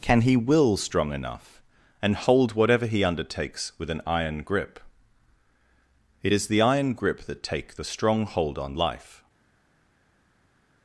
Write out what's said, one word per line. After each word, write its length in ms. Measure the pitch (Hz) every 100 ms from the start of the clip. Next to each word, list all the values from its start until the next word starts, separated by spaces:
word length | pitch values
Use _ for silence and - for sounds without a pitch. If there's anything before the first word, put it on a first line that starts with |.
Can 200 | - 120
he 140 | 120
will 420 | 127 117 156 131 95
strong 360 | - 87 73
enough, 480 | 71 62 60 - - _ _ _ _
and 140 | 104
hold 380 | 101 - 131 123
whatever 340 | 107 110 120 117
he 160 | 110
undertakes 680 | 92 80 78 - 69 - - _
with 120 | 78
an 120 | 80
iron 360 | - 85 80 76
grip? 380 | 73 98 71 - - _ _ _ _ _ _ _ _ _ _ _ _ _
It 100 | 95
is 160 | 104 -
the 140 | 107
iron 320 | 113 139 139
grip 320 | 113 95 67
that 180 | - 71
take 320 | - 76 -
the 100 | -
strong 400 | 80 - 110 110
hold 320 | 107 92 78 69
on 180 | 69
life. 500 | 71 82 58 - - _ _ _ _ _ _ _ _ _ _ _ _ _ _ _ _